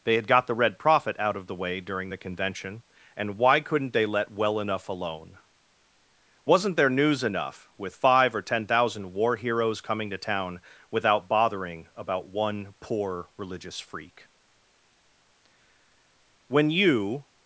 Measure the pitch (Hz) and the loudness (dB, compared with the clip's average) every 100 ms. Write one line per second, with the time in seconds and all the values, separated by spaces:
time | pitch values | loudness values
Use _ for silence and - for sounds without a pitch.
0 | - 113 107 127 - 117 117 95 151 156 | 2 0 6 4 4 2 2 2 4 4
1 | - 104 107 101 92 92 92 92 90 95 | 2 -2 -2 -2 -8 -6 -4 -4 -6 -6
2 | 95 95 95 90 98 98 98 110 _ _ | -6 -10 -10 -4 -4 -4 -12 -12 _ _
3 | - - 104 101 123 147 151 151 135 117 | -18 -8 -8 2 4 4 2 -2 0 0
4 | 107 104 104 104 107 107 101 95 - 92 | 2 0 -2 -2 0 0 -2 -4 -6 -6
5 | 87 80 82 92 _ _ _ _ _ _ | -6 -8 -14 -20 _ _ _ _ _ _
6 | _ _ _ _ - 180 202 170 139 131 | _ _ _ _ 4 4 4 2 2 4
7 | 151 135 120 92 69 - _ - 98 - | 2 2 0 -2 -6 -10 _ -12 -12 0
8 | 131 127 127 107 - 117 104 117 120 104 | 4 4 4 0 -4 -4 0 2 2 -2
9 | 95 92 117 113 120 117 113 107 - 107 | -10 -2 0 0 -2 0 -2 -4 -6 -6
10 | 107 98 - 98 92 87 - - _ 110 | -4 -8 -4 -4 -4 -10 -16 -20 _ 0
11 | 110 104 92 107 113 101 90 82 80 - | 4 2 2 2 2 0 -8 -10 -14 -14
12 | 98 92 95 101 107 104 98 - - 110 | -6 -6 -6 -4 -4 -4 -12 -18 -6 -4
13 | 98 90 87 - 95 92 92 - - 87 | -4 -6 -12 -14 -12 -12 -12 -14 -14 -16
14 | 82 - - _ _ _ _ _ _ _ | -16 -20 -20 _ _ _ _ _ _ _
15 | _ _ _ _ _ _ _ _ _ _ | _ _ _ _ _ _ _ _ _ _
16 | _ _ _ _ _ 135 151 170 196 120 | _ _ _ _ _ 2 4 4 4 2
17 | 98 135 - _ | 0 -6 -10 _